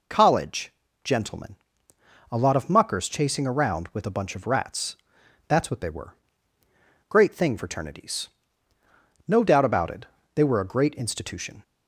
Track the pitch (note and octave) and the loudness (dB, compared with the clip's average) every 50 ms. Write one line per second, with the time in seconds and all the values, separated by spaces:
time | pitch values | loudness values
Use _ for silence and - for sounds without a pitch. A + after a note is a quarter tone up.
0 | _ _ - - G#3+ F#3+ C#3 F#2+ D2 D2+ - - - - _ _ _ _ _ _ | _ _ 4 6 6 6 6 4 -2 -4 -10 -10 -10 -10 _ _ _ _ _ _
1 | _ - C3+ A2+ G#2 - - - - - - _ _ _ _ _ _ _ _ _ | _ 0 0 0 0 -4 -10 -12 -14 -16 -18 _ _ _ _ _ _ _ _ _
2 | _ _ - - _ _ A#2+ A#2 B2 C3+ C3+ C3+ - - F#3 A3 A3 - - F#2 | _ _ -20 -20 _ _ -2 2 2 2 2 2 0 4 4 4 4 2 -2 -6
3 | - - - - D3 C#3 - - C#3 C3 B2 D3 D3 A#2 F2+ E2 E2+ - _ G#2+ | -4 -6 -2 -2 -2 -2 -2 -4 -4 -2 0 0 0 0 0 -4 -6 -6 _ -8
4 | - G#2+ F#2 G#2 F#2+ F#2+ - G2 - A2 B2+ A#2+ - - - - - - - _ | -8 -4 -4 -4 -6 -6 -8 -8 -2 -2 -2 -2 -2 -4 -8 -8 -8 -8 -10 _
5 | _ _ _ _ _ _ _ _ _ _ D3 D#3+ - - C3 - - E2 D2+ D2+ | _ _ _ _ _ _ _ _ _ _ 2 2 2 -2 -8 -6 -6 -8 -8 -10
6 | - - - _ _ _ _ _ _ _ _ _ _ _ _ _ _ _ _ _ | -14 -14 -18 _ _ _ _ _ _ _ _ _ _ _ _ _ _ _ _ _
7 | _ _ - G#3 G#3+ E3 - - F3+ D3+ A2 - - F2 - F2+ E2 D2+ C#2 - | _ _ 6 6 6 6 4 0 0 0 0 -2 -6 -8 -6 -8 -8 -8 -10 -14
8 | - - - - - - _ _ _ _ _ _ _ _ _ _ _ _ _ _ | -12 -10 -8 -8 -8 -10 _ _ _ _ _ _ _ _ _ _ _ _ _ _
9 | _ _ _ _ _ - G3 A#3 A3+ F3 D#3 C#3 C3+ A#2+ A2 F#2 E2 - - - | _ _ _ _ _ 0 2 2 4 6 4 4 4 4 2 0 0 -2 -6 -12
10 | - - _ _ _ _ _ D3+ D3+ C#3+ B2 G#2 F#2+ F#2+ - B2 C#3+ D3+ - - | -14 -20 _ _ _ _ _ 0 2 2 2 0 -2 -2 0 0 0 0 0 -4
11 | A#2+ A2 - - - - - E2+ - - - G2+ _ _ _ _ _ | -8 -6 -6 -8 -8 -10 -10 -10 -10 -12 -14 -18 _ _ _ _ _